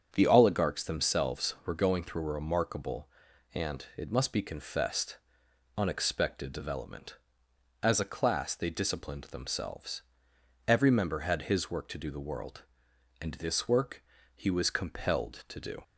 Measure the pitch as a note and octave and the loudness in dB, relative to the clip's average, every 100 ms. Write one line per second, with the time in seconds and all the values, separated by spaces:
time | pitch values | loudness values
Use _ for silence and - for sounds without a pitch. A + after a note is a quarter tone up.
0 | _ - G#2 A#2+ A2+ - D#2 - - D#2+ | _ 4 8 10 8 6 0 0 -4 -2
1 | - E2+ C2+ B1 - - - E2 F#2+ F2+ | 0 0 0 -2 -6 -6 -8 0 2 2
2 | E2 E2+ D#2 D2+ D#2 E2+ E2+ D#2 C#2+ B1 | -2 -4 -4 -4 0 0 0 -4 -6 -6
3 | - _ - _ _ - D#2+ C#2 - - | -8 _ -20 _ _ -4 -4 -4 -10 -10
4 | D#2 A2+ C#3+ G#2+ F#2+ - - D2+ A1+ - | -2 0 0 -2 -4 -10 -4 -2 -2 -4
5 | - - _ _ _ _ _ - G2 - | -6 -12 _ _ _ _ _ -2 -2 0
6 | - - E2 - C2+ C#2 D2 C#2 G1+ G1+ | -4 0 -2 -2 -8 -8 -6 -6 -8 -14
7 | - - _ _ _ _ _ _ A2+ A2 | -16 -20 _ _ _ _ _ _ 2 2
8 | G2 - B2 E2 - - F2 D#2+ G2 E2 | -2 0 2 2 -4 -4 -4 -2 -2 -2
9 | - C#2+ C2+ - C2 - G1+ G1+ - - | -6 -8 -10 -10 -6 -6 -6 -8 -12 -12
10 | _ _ _ _ _ _ - A2+ C3+ A#2+ | _ _ _ _ _ _ 2 6 8 6
11 | F2 D#2 E2 E2+ - G2 - E2+ - D#2+ | 2 -2 -2 -2 2 0 0 -6 -6 -8
12 | D2+ C#2+ C#2+ C2 - - - _ _ _ | -6 -6 -6 -6 -8 -12 -20 _ _ _
13 | _ _ E2 C#2+ D#2+ - - A#2+ C3+ - | _ _ -8 -4 -2 -2 2 2 2 -10
14 | _ _ _ _ G2 F2+ F2+ - F#2 - | _ _ _ _ 0 2 0 -2 -6 -4
15 | - D2+ A#1 - - - - G1+ - | 0 0 -2 -10 -14 -12 -8 -10 -12